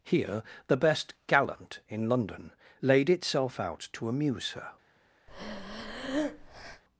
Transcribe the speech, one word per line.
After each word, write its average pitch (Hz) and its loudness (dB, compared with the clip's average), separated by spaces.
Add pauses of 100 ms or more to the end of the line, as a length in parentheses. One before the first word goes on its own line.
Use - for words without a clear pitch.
Here 110 0 (240)
the 139 4
best 151 0 (140)
gallant - 2
in 110 -2
London 98 0 (300)
laid 135 6
itself 156 0
out 85 -6
to - -4
amuse 131 -2
her. - -12 (2250)